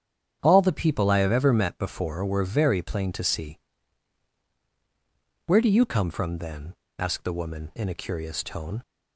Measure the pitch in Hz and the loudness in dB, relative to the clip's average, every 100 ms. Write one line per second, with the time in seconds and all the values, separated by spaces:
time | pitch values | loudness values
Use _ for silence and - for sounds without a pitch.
0 | _ _ _ _ 156 190 180 - 160 143 | _ _ _ _ 4 6 4 2 0 2
1 | 101 101 98 120 139 113 92 - 95 - | 2 4 4 4 4 4 2 -2 -8 -4
2 | 85 80 98 98 92 120 151 95 - 104 | -4 -2 -2 0 0 2 2 0 -2 -2
3 | 95 - 110 - 78 78 _ _ _ _ | -2 -4 -4 -4 -8 -14 _ _ _ _
4 | _ _ _ _ _ _ _ _ _ _ | _ _ _ _ _ _ _ _ _ _
5 | _ _ _ _ - 196 220 202 247 107 | _ _ _ _ 2 4 6 4 4 2
6 | 92 - 87 85 82 78 78 - _ - | 0 -2 -4 -4 -6 -8 -10 -14 _ -8
7 | 92 - 92 85 82 80 78 - 98 87 | -6 -4 -4 -4 -4 -6 -8 -6 -6 -4
8 | - 85 80 - - 85 80 107 - _ | -6 -6 -6 -8 -8 -8 -6 -8 -10 _
9 | _ | _